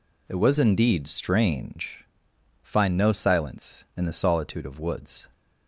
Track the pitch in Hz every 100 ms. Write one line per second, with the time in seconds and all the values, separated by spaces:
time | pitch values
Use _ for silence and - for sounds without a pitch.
0 | _ _ - 95 113 147 123 95 120 87
1 | 71 - - 95 107 69 53 - - -
2 | _ _ _ _ _ _ _ 107 98 90
3 | 107 104 101 90 73 - - - - -
4 | 87 - 92 85 76 82 73 71 82 -
5 | - - - _ _ _